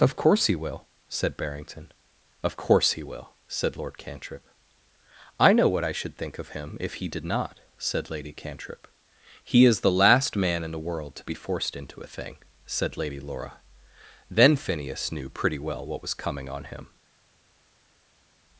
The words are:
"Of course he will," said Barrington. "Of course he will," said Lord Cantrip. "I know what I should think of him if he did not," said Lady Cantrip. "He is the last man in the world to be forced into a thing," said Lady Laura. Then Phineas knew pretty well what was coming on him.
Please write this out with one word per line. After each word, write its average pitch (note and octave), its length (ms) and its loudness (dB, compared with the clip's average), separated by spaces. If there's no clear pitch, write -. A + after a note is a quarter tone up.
"Of C3+ 140 4
course F#3+ 320 4
he F#2 80 2
will," D2+ 320 -6
said - 280 -2
Barrington. D2+ 540 -8
"Of - 160 -2
course - 380 6
he D#2 100 -6
will," C2+ 320 -10
said - 300 -2
Lord D2+ 200 -8
Cantrip. C#2+ 500 -12
"I D3+ 140 8
know A3 140 6
what F2+ 160 2
I D#2+ 80 -2
should - 260 -6
think D#2 200 -6
of E2 120 -10
him D2+ 300 -8
if - 160 -4
he F#2 140 -4
did D#2+ 160 -6
not," G2 360 -4
said - 320 -4
Lady D2 200 -6
Cantrip. - 560 -10
"He B2 220 8
is A#2 160 6
the G2 100 4
last G#2+ 460 4
man F2 260 2
in D#2+ 80 -4
the D#2+ 160 -6
world D#2 280 -6
to - 100 -16
be D#2+ 80 -6
forced - 420 -4
into C#2+ 260 -10
a - 120 -14
thing," - 240 -10
said - 280 -2
Lady D2 240 -4
Laura. C2+ 400 -8
Then B2 260 6
Phineas D2+ 560 -4
knew C#2 200 -6
pretty D#2 280 -2
well C#2+ 280 -6
what D2+ 160 -6
was - 100 -8
coming C#2+ 340 -4
on C2+ 180 -8
him. - 260 -14